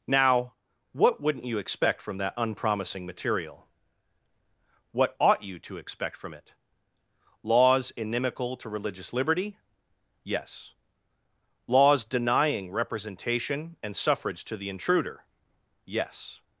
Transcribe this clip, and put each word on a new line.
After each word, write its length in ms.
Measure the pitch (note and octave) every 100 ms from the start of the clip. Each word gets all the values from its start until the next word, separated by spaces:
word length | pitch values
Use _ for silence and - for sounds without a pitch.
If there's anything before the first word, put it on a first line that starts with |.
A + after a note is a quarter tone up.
| -
Now 460 | C3+ C3+ B2+ B2 _ _ _ _
what 280 | C3 A3 A3
wouldn't 240 | D3 C3+
you 120 | B2 A2
expect 440 | - - A2+ -
from 160 | - F#2+
that 160 | F#2+
unpromising 680 | - A2+ G#2+ A2 G2+ F#2 F#2+
material? 640 | F2+ F2+ B2 G#2 D#2+ C#2+ _ _ _ _ _ _ _ _ _ _ _ _ _
What 240 | A#2+ C3 -
ought 200 | E3 G#3
you 160 | G2+ F2
to 180 | - F2+
expect 400 | - - E2+ -
from 160 | F2
it? 180 | D2+ _ _ _ _ _ _ _ _ _ _
Laws 480 | G#2+ A#2 B2+ C3 B2+
inimical 680 | - G#2+ A#2 B2+ - B2 B2+
to 100 | A#2
religious 460 | G#2+ G#2 F#2 F2+
liberty? 440 | A#2+ C3+ D#3+ G#3 - _ _ _ _ _ _
Yes. 500 | G2 F2+ - - - _ _ _ _ _ _ _ _ _
Laws 380 | - B2+ C#3 C#3+
denying, 680 | - B2 A#2+ B2+ D3+ A2+ F#2
representation 1040 | G2 A#2 A2 G#2 F#2+ B2 A#2+ - C#3+ E3 E3
and 140 | G#2+
suffrage 480 | G2+ - C#3 G#2 F2
to 120 | - G#2+
the 100 | G2
intruder? 560 | F#2+ - F3+ F2+ C#2 _ _ _ _ _ _
Yes. 560 | - G#2+ - - - - _ _